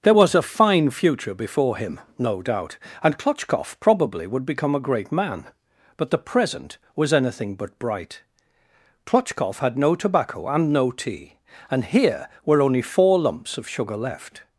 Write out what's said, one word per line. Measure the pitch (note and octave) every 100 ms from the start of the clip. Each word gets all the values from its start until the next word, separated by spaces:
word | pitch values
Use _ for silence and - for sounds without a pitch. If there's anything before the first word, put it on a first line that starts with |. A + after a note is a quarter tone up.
There | G#3
was | G#3+ F#3
a | F3
fine | - - A3 F#3 D3
future | - F3 C3 -
before | F#2+ A2 - C3+ G#2+
him, | G#2 - - -
no | A#2+ F#2+
doubt, | F#2+ G#2+ D#2+ - - -
and | D#3 -
Klotchkov | C#4 D4 - - - -
probably | - G#3 C#3 F2 F2
would | B2+ C3
become | C#3+ D3
a | C#3+
great | C3 A#2+ G2
man, | D#3+ G3 F2+ - _ _ _ _ -
but | D#3
the | -
present | - B3 F#3+ - C2 - _ -
was | D3+
anything | D3+ B2+ - G#2
but | F#2+ G2 _
bright; | A#2+ G2+ D#2+ - _ _ _ _ _ _ _ _ -
Klotchkov | B3 B3 - F#2+ -
had | C3 B2
no | C#3+ E3+
tobacco | G#3 F3+ A2+ - -
and | D3 D#3
no | D3 B2+
tea, | B2 - G2 - _ _ - -
and | C3
here | - B3 G#3 C#2+ - - -
were | D3+
only | C#3 B2+
four | - - F#3+ F#3
lumps | C#3+ D#2 - -
of | A2
sugar | - A2+ G#2
left. | B2 - - - -